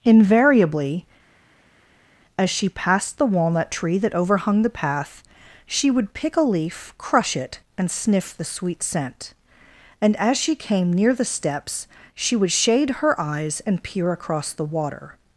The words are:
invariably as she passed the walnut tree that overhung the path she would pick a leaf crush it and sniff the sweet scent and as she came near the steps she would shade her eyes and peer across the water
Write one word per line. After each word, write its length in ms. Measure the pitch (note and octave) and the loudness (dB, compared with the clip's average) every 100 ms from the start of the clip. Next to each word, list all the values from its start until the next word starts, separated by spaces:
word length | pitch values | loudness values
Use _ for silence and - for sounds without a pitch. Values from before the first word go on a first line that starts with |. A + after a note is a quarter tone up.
invariably 1000 | A#3+ A3 G3 A3+ C#4 B3+ E3+ D#3 C#3 E3+ - _ _ _ _ _ _ _ _ _ _ _ _ - | 8 8 8 6 6 6 4 0 -4 -6 -10 _ _ _ _ _ _ _ _ _ _ _ _ -2
as 100 | F#3+ | -2
she 200 | - G3 | 0 -4
passed 500 | - - F#3+ - - | -2 0 0 0 -2
the 80 | C#4 | 0
walnut 440 | F#3 E3 E3 D#3+ | 2 2 0 -2
tree 280 | - E3+ F#3 | -4 -2 0
that 160 | G3+ | 0
overhung 480 | E3+ F3 G3+ - G3+ | -2 2 2 2 2
the 80 | A3+ | 0
path 520 | - D3 C#3+ C#3+ - _ _ - - - | -2 -4 -4 -6 -14 _ _ -20 -20 -8
she 240 | - C#4 | -2 2
would 240 | B3+ G3+ | 0 -2
pick 220 | - D#4 E4 | -4 -4 0
a 60 | |
leaf 520 | C#4+ F3+ D#3+ - - - | 2 0 -2 -8 -18 -16
crush 380 | - C#4 - D3+ | 0 0 2 -6
it 240 | B2+ - _ - | -8 -14 _ -6
and 140 | F3+ | -6
sniff 460 | - - G3 - - | -2 0 0 -2 -12
the 80 | |
sweet 380 | D#3+ - F3+ E3+ | -10 -6 -8 -6
scent 500 | - E3+ C3 - - _ _ _ - - - _ | -4 -4 -6 -10 -20 _ _ _ -20 -20 -20 _
and 160 | G#3+ G#3+ | 0 2
as 200 | G#3+ C4+ | 0 0
she 160 | - | -2
came 380 | D#4 - G3 F3+ | -4 -2 0 2
near 200 | F3 A3 | 2 2
the 120 | B3+ | 0
steps 640 | A#3+ - D#3 C#3+ - - - - - | -4 -4 -4 -6 -8 -12 -14 -20 -20
she 220 | - - A#3+ | -8 -2 0
would 160 | F#3+ | 0
shade 380 | - - A#3 C#4+ B3+ | 2 2 2 0 0
her 200 | D4+ - | 0 0
eyes 380 | D3+ D3 D#3 - - | -2 -4 -4 -6 -2
and 160 | F3+ | -2
peer 300 | - G3 F3 | -2 -2 -2
across 400 | E3+ - D#3 - | -2 -4 -4 -4
the 120 | - | -6
water 520 | D3+ D#3+ D3 - D3+ - _ | -4 -4 -4 -8 -16 -20 _